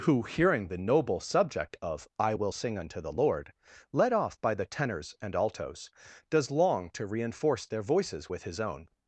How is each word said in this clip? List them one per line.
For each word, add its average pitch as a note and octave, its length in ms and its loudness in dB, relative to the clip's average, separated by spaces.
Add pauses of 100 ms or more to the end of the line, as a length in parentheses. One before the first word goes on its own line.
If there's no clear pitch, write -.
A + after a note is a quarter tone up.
Who C3 180 4
hearing D3 460 2
the F2 100 -4
noble G#2+ 400 2
subject - 600 0
of D#2+ 280 -4 (100)
'I A2 160 2
will G2+ 220 0
sing A2 260 -4
unto E2 240 -8
the D#2 100 -6
Lord,' F#2 440 0 (380)
led A3 200 4
off E3+ 300 0
by A2+ 100 4
the G2 140 -2
tenors G#2+ 560 -4
and G2+ 120 -6
altos, F2+ 540 -2 (400)
does D3+ 220 2
long C#3 400 2
to A2 160 -6
reinforce A#2 580 0
their A2 160 -4
voices G#2+ 500 0
with F2+ 140 -6
his F2+ 180 -6
own? E2 280 -4 (200)